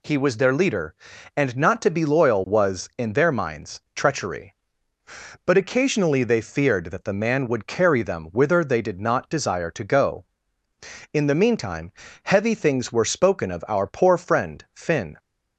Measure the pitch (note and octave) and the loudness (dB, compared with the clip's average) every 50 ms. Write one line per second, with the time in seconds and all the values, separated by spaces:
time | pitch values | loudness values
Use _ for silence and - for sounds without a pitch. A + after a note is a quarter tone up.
0 | _ - D3+ C#3 C3+ C#3+ A#2 G#2+ C3 B2+ C3 C#3+ G3 F3+ B2 F#2 D#2 D#2 _ _ | _ -2 -2 0 0 0 0 2 2 2 4 2 0 0 0 -2 -6 -8 _ _
1 | - - - - - - _ D3 C#3+ C3 A2+ C3 D3+ F#3+ A#3 A#3 - G#3+ D#3 E3+ | -20 -20 -20 -20 -20 -6 _ -2 -2 -2 0 2 2 2 2 2 -2 -2 0 0
2 | D#3+ C#3+ D3 E3 E3 C3 A2 G2 F#2+ F#2+ G2+ A2 G2+ G2 F#2+ F2+ - - _ - | 0 2 4 4 4 4 4 2 0 0 2 2 2 2 0 -4 -10 -14 _ -6
3 | B2 A2 G#2 C3+ E3 E3+ C#3 A2 F2+ D#2 D#2 D#2 E2 - - - _ _ _ - | -6 -2 0 2 2 2 0 -2 -6 -6 -8 -12 -16 -18 -18 -20 _ _ _ 0
4 | - C#3+ C#3 - - F#2 - - - G2+ _ _ _ _ _ _ _ _ _ _ | 0 0 0 0 -8 -8 -8 -10 -12 -18 _ _ _ _ _ _ _ _ _ _
5 | _ - - - - - - _ _ - F3+ F#3+ F#3+ - - B3 C4+ C4 - A3+ | _ -20 -20 -20 -20 -20 -20 _ _ 2 2 2 2 2 -2 0 0 2 0 2
6 | F#3 D#3+ C#3+ C3+ B2 G#2+ A#2+ A2+ - - - D3 C#3+ C3+ G#2+ F#2 E2 E2 G2 F2+ | 2 2 2 2 2 2 2 0 0 -4 -2 0 2 2 2 2 -2 -6 -12 -8
7 | _ A2 G2 G2+ G#2+ A#2 B2+ C#3 C3+ G#2 A#2+ A2+ - - - - F3+ F3 D3+ A#2 | _ -6 -4 -2 -2 0 0 -2 -2 -2 -4 -6 -6 -10 -2 2 2 4 4 2
8 | G#2 F2 F2+ E2 D#2+ D#2+ E2 A2+ C#3+ C#3 F3 F3 E3+ C3 C3 A#2 G#2 A2 F#2+ F2 | 0 -2 -6 -8 -8 -4 0 0 2 4 4 0 2 0 -2 -2 -2 -4 -8 -4
9 | G#2 A2+ A#2+ C3 - _ E3 D3+ B2 A2+ F#2 F2+ E2+ E2+ - - A2+ G2 C3+ C#3 | -2 -2 -2 -2 -2 _ -6 -4 -2 -2 -2 -2 -4 -6 -8 -10 -4 0 2 2
10 | B2 F2 - - - _ _ _ _ _ _ _ _ _ _ _ - - - - | 2 0 -4 -8 -16 _ _ _ _ _ _ _ _ _ _ _ -20 -20 -20 -20
11 | - _ - D3+ D3 C#3+ C#3+ D#3+ G#3 A#3+ A3+ G3+ - G2 E2+ D#2+ E2 F#2 _ - | -20 _ -2 0 2 2 2 2 2 2 2 0 -4 -8 -8 -8 -10 -12 _ -20
12 | - - - _ _ - F3+ G#3 G#3 A#3 A3 - - D#3 C3+ B2+ A2+ - A#2 A#2 | -20 -20 -20 _ _ 2 2 2 2 0 -4 0 0 0 0 0 -4 -2 0 0
13 | A2 - - - F3 F#3+ F#3+ - A#2 F#2+ F2+ E2+ - - G#2+ G2 G2 - - - | 0 0 0 2 2 2 2 0 -4 -6 -6 -8 -6 -4 -2 -2 -2 -4 0 2
14 | F#3 F#3 F3+ E3 - - E3+ C#3 G2+ E2 D2+ - - _ _ - - - E3+ C3+ | 4 4 4 2 2 0 0 0 0 -4 -10 -16 -20 _ _ -10 -4 -2 -2 -2
15 | F#2+ D2+ - - _ _ _ _ _ _ _ | -2 -8 -14 -20 _ _ _ _ _ _ _